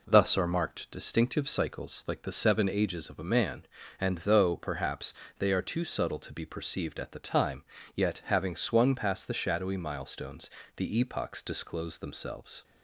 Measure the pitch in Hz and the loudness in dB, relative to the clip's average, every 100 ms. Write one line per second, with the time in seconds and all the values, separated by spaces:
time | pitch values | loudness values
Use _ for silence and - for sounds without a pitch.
0 | - 104 92 - 87 87 82 - - - | 8 8 8 4 4 2 0 -4 -10 -4
1 | - 113 123 - 139 - 80 - 76 - | 0 2 2 0 0 0 0 -2 -8 -6
2 | - 85 95 - 110 104 98 101 104 87 | -6 -6 0 2 4 4 2 2 0 -2
3 | - 80 85 120 101 123 - - - - | -8 -8 0 2 0 -4 -14 -20 -20 -4
4 | 95 87 101 107 90 85 - 82 85 73 | -2 0 4 4 4 0 -4 -2 -2 -4
5 | - - - _ 98 95 - 165 170 - | -8 -10 -20 _ 0 0 0 -4 -2 0
6 | 85 78 - 76 80 - - 95 82 - | 0 -2 -8 -10 -8 -6 -4 -2 -4 -6
7 | - - - 156 87 69 _ - - - | -10 -10 -2 0 0 -4 _ -20 -10 0
8 | 92 - - 98 92 82 - 117 131 131 | 0 0 0 0 0 -2 2 4 4 2
9 | 104 95 - 120 - 87 92 95 80 71 | 0 -2 -4 -2 0 -2 0 -2 -2 -4
10 | 65 - 67 69 - - - - 87 110 | -6 -6 -8 -8 -14 -16 -18 -4 0 2
11 | - - 62 - - 82 - 82 82 - | 0 -2 -4 -6 -2 -4 -2 -4 -4 -4
12 | 82 - 60 53 - - - _ | -4 -4 -6 -8 -8 -10 -10 _